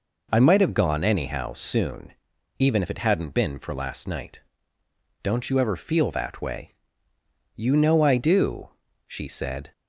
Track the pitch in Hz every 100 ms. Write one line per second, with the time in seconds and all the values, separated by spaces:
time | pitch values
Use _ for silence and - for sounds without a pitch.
0 | _ _ _ 110 131 202 165 95 85 76
1 | 92 98 65 71 57 - - 117 82 55
2 | 50 - _ _ _ _ 135 107 90 98
3 | 117 95 78 120 117 69 - 67 67 -
4 | - 71 - - _ _ _ _ _ _
5 | _ _ 98 117 - 131 117 90 - 165
6 | 113 67 60 - 69 57 - _ _ _
7 | _ _ _ _ _ - 117 151 151 160
8 | 151 127 147 196 95 57 - _ _ _
9 | _ - 71 - 67 67 71 _